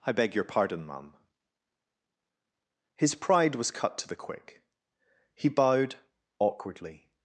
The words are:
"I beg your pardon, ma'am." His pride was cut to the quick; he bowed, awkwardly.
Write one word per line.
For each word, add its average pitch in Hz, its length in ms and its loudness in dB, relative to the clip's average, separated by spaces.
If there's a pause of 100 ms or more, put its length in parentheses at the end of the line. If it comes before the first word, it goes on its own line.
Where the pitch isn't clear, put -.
"I - 80 0
beg 113 220 0
your 101 100 2
pardon, 87 440 -2
ma'am." 71 260 -14 (1800)
His 147 180 2
pride 170 400 2
was 120 160 -4
cut - 300 -4
to - 80 -10
the 87 80 -8
quick; - 480 -14 (720)
he - 160 0
bowed, 131 460 2 (420)
awkwardly. 90 760 -6 (120)